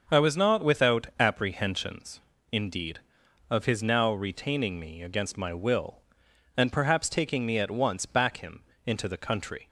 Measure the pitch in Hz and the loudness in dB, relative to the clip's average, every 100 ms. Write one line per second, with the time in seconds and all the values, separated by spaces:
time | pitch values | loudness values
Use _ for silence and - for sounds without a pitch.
0 | _ 151 151 151 202 220 151 147 123 117 | _ 4 4 4 2 4 2 4 4 2
1 | - - 113 - 98 - 101 92 - 90 | -2 2 2 2 -4 -2 -4 -2 -6 -10
2 | - - _ _ _ 110 104 90 82 76 | -16 -18 _ _ _ -4 -2 -6 -8 -10
3 | _ _ _ _ _ 113 - 110 110 117 | _ _ _ _ _ 0 2 0 2 4
4 | 113 101 98 - - 143 110 87 80 82 | 2 0 -4 -4 -4 -2 -2 -4 -10 -12
5 | 87 98 101 - 90 85 110 117 78 - | -4 -4 -4 -4 -6 -2 0 0 -2 -14
6 | _ _ _ _ _ - 127 151 139 160 | _ _ _ _ _ 0 2 2 2 2
7 | - - 151 139 117 113 101 113 131 92 | 2 -2 0 -2 0 0 0 0 0 -2
8 | - - 127 - 85 80 _ _ - 110 | 0 2 2 -2 -14 -16 _ _ -4 -2
9 | 98 90 - 107 - 76 - | -2 -6 -2 -2 -2 -12 -12